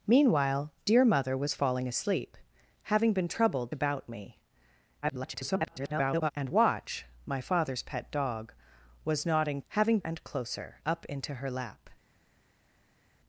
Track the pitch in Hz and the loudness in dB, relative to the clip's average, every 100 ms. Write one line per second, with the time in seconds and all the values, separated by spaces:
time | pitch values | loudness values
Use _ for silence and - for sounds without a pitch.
0 | - 254 285 151 139 139 151 _ - 233 | 6 6 6 4 2 -2 -4 _ 4 6
1 | 254 151 131 131 143 - 135 127 127 - | 6 4 2 0 -2 0 0 0 -2 -4
2 | - 170 - - - _ _ _ - 214 | -2 -2 -4 -16 -20 _ _ _ 0 2
3 | 226 190 175 - 226 143 123 135 143 143 | 4 2 -2 2 2 2 -4 -2 -2 -2
4 | - 110 98 - _ _ _ _ _ _ | -6 -10 -10 -16 _ _ _ _ _ _
5 | - 131 127 - - 190 - - 139 151 | -6 -4 -8 -8 -4 -2 -2 -6 -6 -2
6 | 135 160 156 - 131 180 220 110 - - | 0 0 -2 -2 0 2 2 2 -8 -12
7 | - - - 135 - 180 147 127 - 127 | -14 -16 -6 -6 0 0 0 -4 -6 -8
8 | - 147 135 113 110 - - - - - | -4 -4 -2 -4 -8 -18 -20 -20 -20 -8
9 | - 156 165 156 151 143 - 208 214 220 | -2 -2 2 0 0 -4 -4 0 2 2
10 | 165 160 - 135 120 - 87 - 151 170 | 0 -8 -6 -6 -6 -8 -10 -6 -4 -4
11 | - 139 - 127 135 127 117 - - - | -4 -8 -6 -6 -6 -6 -8 -12 -20 -20
12 | _ _ _ _ _ _ _ _ _ _ | _ _ _ _ _ _ _ _ _ _
13 | _ _ | _ _